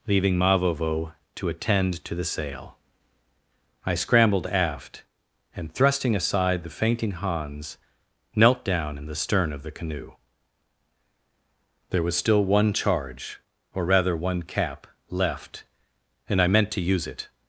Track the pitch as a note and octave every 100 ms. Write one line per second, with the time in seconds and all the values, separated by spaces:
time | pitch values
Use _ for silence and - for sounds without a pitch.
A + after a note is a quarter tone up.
0 | - G2 F#2+ F2+ F#2 F#2+ F2+ D#2 D#2+ D#2+
1 | D#2+ - _ - F2+ E2 - G2 F#2 F2
2 | - F2 F2 - D2 C2+ B1+ _ _ _
3 | _ _ _ _ _ _ _ _ - F2
4 | - A#2+ A2+ G2 F2+ G2 E2 C#2+ - -
5 | _ _ _ _ _ - D#2+ - C3+ C3+
6 | B2+ G#2 - G2 F#2 F#2 E2 - A2+ A#2
7 | A2 F2 F#2+ E2 D2 D2 D2+ - _ _
8 | _ _ _ G#2+ A2+ B2+ - F2 D2+ C#2+
9 | D2 D#2 - G2 E2 D2 D2+ - D#2+ D2+
10 | - - _ _ _ _ _ _ _ _
11 | _ _ _ _ _ _ _ _ _ F#2
12 | E2+ - - G#2 F#2+ G#2 G#2+ G2 G#2 E2+
13 | C2+ B1+ - - _ _ _ F#2+ F2 F#2+
14 | F2+ E2+ F2+ F2+ E2 - D#2 C2+ - _
15 | _ F2+ F2+ D2 - - - _ _ _
16 | _ _ - G2 F2+ G#2+ G#2 - F2 F#2+
17 | D#2 B1+ - _